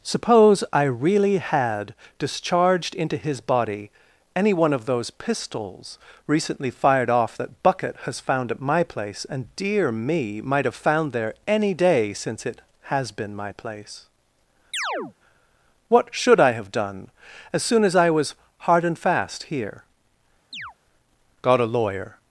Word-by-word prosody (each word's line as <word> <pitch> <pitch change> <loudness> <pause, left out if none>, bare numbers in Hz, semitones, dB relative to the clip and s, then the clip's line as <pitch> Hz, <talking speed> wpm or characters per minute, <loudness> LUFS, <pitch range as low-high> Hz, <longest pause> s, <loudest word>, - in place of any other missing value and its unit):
Suppose 215 -4 +6
I 145 - +4
really 185 - +2
had 110 - -2 0.2
discharged 180 -1 +1
into 160 -2 -3
his 145 -5 -5
body 105 -5 -2 0.4
any 200 +3 +3
one 165 -4 +3
of 130 -6 -4
those 120 -2 -2
pistols 230 -2 -8 0.3
recently 150 -4 -1
fired 135 -1 +3
off 120 -2 +1
that - - -10
Bucket - - +1
has - - -7
found 130 -2 -2
at - - -5
my 150 +6 +2
place, 105 - -8
and 130 -6 -8
dear 200 - 0
me, 110 -2 -3
might 140 0 0
have - - -2
found 155 -3 0
there 110 -2 -4
any 210 -2 +1
day 175 - +3
since 110 +3 -8
it - - -8 0.2
has 135 -5 -3
been 105 -1 -9
my 100 -1 -9
place. 105 +1 -13 1.8
What 240 +1 +5
should 240 -3 +5
I 130 - +7
have 110 -4 -10
done 100 -2 -5 0.4
as - - -1
soon 225 -3 +3
as 190 -2 +3
I 170 -1 +6
was 155 -6 0 0.2
hard 170 -1 +3
and 170 -3 -1
fast - - -1
here? - - -8 1.6
Got 125 0 +5
a 120 - +2
lawyer." 105 -5 -3
140 Hz, 150 wpm, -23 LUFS, 115-175 Hz, 1.8 s, I